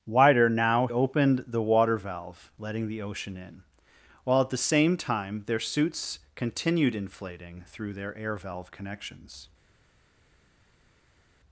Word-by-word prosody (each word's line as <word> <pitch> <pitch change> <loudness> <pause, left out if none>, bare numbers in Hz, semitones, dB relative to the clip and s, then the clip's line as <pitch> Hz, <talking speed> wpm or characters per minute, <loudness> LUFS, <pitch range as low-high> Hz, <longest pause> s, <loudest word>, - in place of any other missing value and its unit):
Wider 120 0 +7
now 115 +2 +3
opened 135 +1 +2
the 115 -1 -2
water 110 +1 +4
valve, 90 -3 -12
letting 110 +1 -5
the 110 0 -7
ocean 100 -1 -8
in, 90 -1 -16 0.6
while 130 +1 +4
at 130 - -6
the 130 - -3
same 155 +6 +4
time 105 - -4
their 115 -1 -1
suits 150 - -2 0.2
continued 140 +2 0
inflating 90 -3 -11
through 105 +1 -10
their 100 +1 -9
air 110 0 -5
valve 90 -2 -11
connections. 100 +1 -13
110 Hz, 125 wpm, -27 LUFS, 100-125 Hz, 0.6 s, Wider